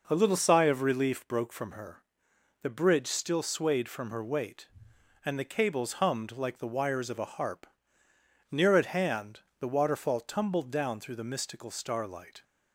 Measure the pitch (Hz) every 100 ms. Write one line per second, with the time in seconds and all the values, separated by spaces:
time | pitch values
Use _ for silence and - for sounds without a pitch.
0 | - 160 214 180 - 165 160 131 135 131
1 | 135 127 - 120 117 - 110 98 101 87
2 | _ _ _ _ _ _ 135 117 180 156
3 | 127 - - 170 - - 160 135 117 -
4 | 120 113 110 147 113 - - - - -
5 | _ _ 147 139 139 - 214 143 120 -
6 | 190 120 110 117 127 - 117 120 139 131
7 | 120 117 104 - 127 92 - _ _ _
8 | _ _ _ _ _ 139 190 190 - 180
9 | 180 110 104 110 _ _ 127 139 151 143
10 | - 120 - - 208 180 127 147 135 110
11 | - 117 117 131 - - 117 - - 117
12 | 104 87 90 - _ _ _